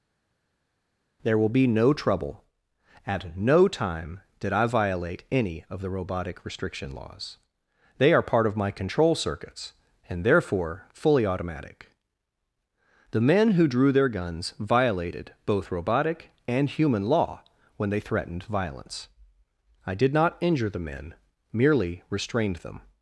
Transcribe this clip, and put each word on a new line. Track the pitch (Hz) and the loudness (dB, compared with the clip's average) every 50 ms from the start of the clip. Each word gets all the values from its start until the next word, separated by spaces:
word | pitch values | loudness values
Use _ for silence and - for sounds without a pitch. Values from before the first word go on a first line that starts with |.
| _ _ _ _ _ _ _ _ _ _ _ _ _ _ _ _ _ _ _ _ _ _ _ _ | _ _ _ _ _ _ _ _ _ _ _ _ _ _ _ _ _ _ _ _ _ _ _ _
"There | _ 117 110 | _ 2 2
will | 110 110 110 | 4 2 4
be | 117 135 131 | 4 4 4
no | 127 110 107 117 127 | 4 4 4 4 4
trouble. | 151 - - 120 98 87 76 71 - - _ _ _ _ _ _ _ _ _ _ _ - _ | 2 2 0 0 0 0 -2 -8 -12 -14 _ _ _ _ _ _ _ _ _ _ _ -14 _
At | - 98 95 90 85 80 | -6 -6 -6 -6 -10 -8
no | 92 101 123 147 175 185 202 | -2 2 4 6 6 6 4
time | - - 117 92 82 80 80 78 85 95 _ _ _ _ | 2 -2 -4 -4 -4 -6 -8 -10 -14 -16 _ _ _ _
did | - 98 | -4 -2
I | 95 101 117 | 2 2 2
violate | 117 123 113 104 98 92 90 87 85 90 - _ _ | 2 2 2 2 2 0 -2 -4 -6 -8 -10 _ _
any | - 131 113 92 80 82 - _ | 0 0 0 -2 -4 -10 -12 _
of | 101 92 | -10 -8
the | 98 92 | -6 -6
Robotic | 92 95 87 - 92 90 90 90 85 - _ | -6 -6 -6 -4 -6 -6 -6 -6 -10 -10 _
Restriction | - - - 98 87 - - - 69 | -14 -8 -8 -8 -8 -8 -10 -12 -12
Laws, | 67 64 - - - - - - - _ _ _ _ _ _ _ _ _ _ _ _ - | -12 -14 -14 -16 -16 -16 -16 -16 -16 _ _ _ _ _ _ _ _ _ _ _ _ 2
they | 127 151 | 4 6
are | 170 131 | 6 4
part | - - - 117 110 | 2 2 2 2 2
of | 110 98 | 2 0
my | 107 101 98 | -2 -4 -4
control | - - 95 92 - - 156 165 160 | -4 -4 -6 -4 2 2 4 4 2
circuits | - - - 73 - - - _ - - - _ _ _ _ _ _ _ - | 0 -4 -6 -6 -8 -12 -18 _ -18 -18 -18 _ _ _ _ _ _ _ -10
and | 92 87 87 | -8 -2 4
therefore | 113 151 175 160 - - 92 85 80 82 92 - _ | 4 4 4 4 2 -2 -2 -2 -4 -8 -12 -16 _
fully | _ - - 156 151 131 110 | _ -2 2 2 4 4 2
automatic. | 98 92 92 87 85 80 71 78 - - _ - _ _ _ _ _ _ _ _ _ _ _ _ _ _ _ _ _ _ _ _ _ _ _ _ _ | 0 -2 -4 -6 -8 -10 -10 -14 -16 -20 _ -20 _ _ _ _ _ _ _ _ _ _ _ _ _ _ _ _ _ _ _ _ _ _ _ _ _
The | - 110 | 0 2
men | 113 135 170 208 220 233 | 4 4 4 6 4 4
who | 196 170 170 | 4 4 4
drew | 147 123 123 135 143 | 4 4 4 4 4
their | 131 135 139 131 | 4 4 2 2
guns | 107 92 87 87 85 80 87 - - - | -2 -4 -6 -6 -8 -8 -10 -12 -10 -10
violated | 107 101 120 120 131 120 101 90 85 87 - - - - - _ _ | -2 0 2 2 2 2 0 -2 -4 -6 -8 -10 -14 -16 -20 _ _
both | - 107 98 92 - | -2 -2 -2 -2 -4
robotic | 95 87 87 98 113 135 151 160 160 - - _ _ _ _ | -6 -4 -2 -2 -2 0 0 -2 -6 -6 -12 _ _ _ _
and | - 120 131 143 139 | -4 0 0 0 -2
human | - - 156 151 120 104 98 | 0 0 0 2 2 0 0
law | 110 147 170 123 - - - _ _ _ _ _ _ _ | 0 0 0 0 -2 -6 -18 _ _ _ _ _ _ _
when | - 107 101 | -4 -2 -2
they | 101 104 | -2 -4
threatened | - - 113 98 - - 87 87 - | -4 -2 -4 -4 -4 -4 -10 -10 -8
violence. | - 101 98 92 80 67 58 53 - - - - _ _ _ - _ _ _ _ _ _ _ _ _ _ _ _ 92 | -4 -4 -4 -4 -4 -8 -12 -16 -16 -16 -16 -16 _ _ _ -20 _ _ _ _ _ _ _ _ _ _ _ _ -8
I | 95 | -2
did | 104 127 135 139 | 0 0 2 4
not | 156 160 170 - - | 2 2 2 0 0
injure | 175 175 170 135 113 104 | 0 0 2 2 0 -2
the | - 101 85 | -4 -6 -8
men | 78 69 65 71 82 - _ _ _ _ _ _ _ | -8 -10 -12 -14 -16 -18 _ _ _ _ _ _ _
merely | - 107 123 151 156 123 92 85 87 90 _ _ | 0 2 4 4 4 4 0 -2 -6 -10 _ _
restrained | 104 98 - - - 120 110 101 90 76 | -6 -6 -6 -4 -2 -2 -2 -2 -2 -6
them." | - - 50 - - - _ _ | -8 -14 -14 -14 -18 -20 _ _